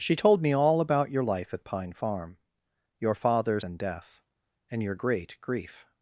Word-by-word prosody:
She 170 - +3
told 210 +1 +6
me 150 -2 +3
all 150 +4 +5
about 145 -3 +2
your 135 -1 +1
life 95 -6 -3
at - - -7
Pine 95 -2 -7
Farm, 95 -4 -6 0.6
your 110 -1 +1
father's 115 -2 +1
and 90 -1 -9
death, - - -8 0.5
and 115 -2 -3
your 100 -1 -3
great 95 -4 -3
grief. - - -7
115 Hz, 180 wpm, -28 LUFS, 95-145 Hz, 0.6 s, told